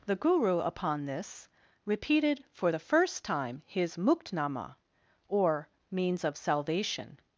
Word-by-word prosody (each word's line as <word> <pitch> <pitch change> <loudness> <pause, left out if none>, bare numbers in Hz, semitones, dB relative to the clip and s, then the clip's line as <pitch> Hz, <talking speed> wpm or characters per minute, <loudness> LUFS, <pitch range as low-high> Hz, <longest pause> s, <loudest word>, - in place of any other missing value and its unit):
The 200 - +2
Guru 215 - +3
upon 150 -3 -2
this 140 +8 -8 0.4
repeated 290 +6 +2
for 175 -2 +1
the 160 -1 -1
first 320 - +3
time 135 0 -3
his' 175 -4 -2
Muktnama', 160 - 0 0.5
or 165 -7 +2 0.2
means 180 -2 -1
of 150 -2 -1
salvation. 160 +8 -1
180 Hz, 120 wpm, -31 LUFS, 150-210 Hz, 0.5 s, Guru